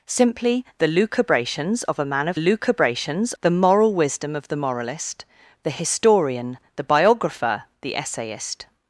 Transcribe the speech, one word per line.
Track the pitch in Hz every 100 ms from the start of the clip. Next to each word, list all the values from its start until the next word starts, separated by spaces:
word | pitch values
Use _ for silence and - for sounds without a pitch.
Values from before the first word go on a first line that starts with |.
Simply | - - 247 226 240 247 - _
the | 156
lucubrations | 170 214 - - 139 120 - 160 233
of | - 151
a |
man | 139 139 156
of | 180
lucubrations, | 165 214 - 233 135 120 - 160 240 -
the | 170
moral | 175 185 202 220
wisdom | 185 147 - 147
of | 151 -
the |
moralist, | 147 139 123 117 156 - - - _ _ _
the | 160
historian, | - 165 - 226 208 147 123 120 135 _
the | -
biographer, | 143 147 190 233 180 - 117 104 - _
the | 135
essayist. | - 143 - 113 104 - - - _